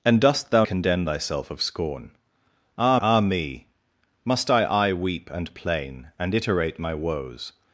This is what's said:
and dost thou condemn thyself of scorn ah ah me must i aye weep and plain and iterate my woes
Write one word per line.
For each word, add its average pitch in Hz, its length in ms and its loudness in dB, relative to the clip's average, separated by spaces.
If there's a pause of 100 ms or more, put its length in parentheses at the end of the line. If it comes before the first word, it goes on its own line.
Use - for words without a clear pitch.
and 117 160 6
dost 139 320 2
thou 110 140 6
condemn 90 420 0
thyself 76 440 -4
of 73 120 -10
scorn 71 500 -6 (640)
ah 127 220 2
ah 113 240 4
me 85 480 -2 (560)
must 123 260 -2
i 117 140 6
aye 101 300 2
weep 87 380 -4
and 85 220 -6
plain 69 540 -6 (100)
and 90 160 -2
iterate 90 460 0
my 82 140 -4
woes 73 580 -6 (220)